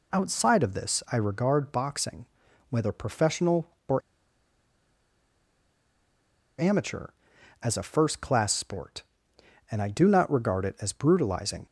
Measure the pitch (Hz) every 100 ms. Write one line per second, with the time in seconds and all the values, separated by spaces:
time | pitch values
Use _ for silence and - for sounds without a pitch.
0 | _ - 180 - 226 226 117 95 - -
1 | - 123 104 98 123 147 139 123 139 -
2 | - - 120 _ _ _ _ 117 104 -
3 | - - 160 - 175 170 160 _ - 135
4 | _ _ _ _ _ _ _ _ _ _
5 | _ _ _ _ _ _ _ _ _ _
6 | _ _ _ _ _ - 175 202 - 92
7 | 82 _ _ _ - _ 120 98 - -
8 | 156 - - 123 104 - - 95 - -
9 | _ _ _ _ _ _ _ 110 101 104
10 | 185 190 - 135 113 95 95 - 104 -
11 | 143 180 117 90 104 85 -